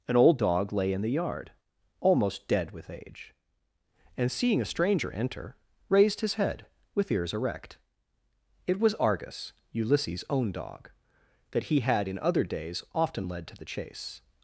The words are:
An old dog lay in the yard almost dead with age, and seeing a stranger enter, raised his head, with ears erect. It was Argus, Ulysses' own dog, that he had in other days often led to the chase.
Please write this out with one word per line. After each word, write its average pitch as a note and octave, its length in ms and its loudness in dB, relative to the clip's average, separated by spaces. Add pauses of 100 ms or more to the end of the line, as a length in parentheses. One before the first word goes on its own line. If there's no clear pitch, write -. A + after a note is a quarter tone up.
An B2 80 0
old C3 240 8
dog F#2+ 340 2
lay F#2+ 200 0
in F#2+ 100 -2
the A2 80 -2
yard B2 420 -4 (480)
almost C3 480 2
dead F#2 240 0
with F2 180 -14
age, - 440 -14 (800)
and B2 160 0
seeing A#3+ 280 2
a G#2 60 0
stranger E3+ 460 0
enter, - 440 -6 (320)
raised G3+ 340 4
his G#3+ 120 -4
head, - 320 -2 (280)
with G3+ 180 0
ears F2 220 0
erect. G#2+ 440 -6 (880)
It F#3+ 140 0
was A3 160 4
Argus, - 560 -2 (200)
Ulysses' A2+ 580 2
own B2 220 0
dog, G#1+ 380 -10 (600)
that - 120 0
he D3 160 2
had A2 280 0
in F#2+ 100 -6
other E3 260 0
days E2+ 400 -6 (100)
often D#3 340 -2
led F2 200 -8
to - 80 -18
the D#2+ 100 -14
chase. - 560 -12 (220)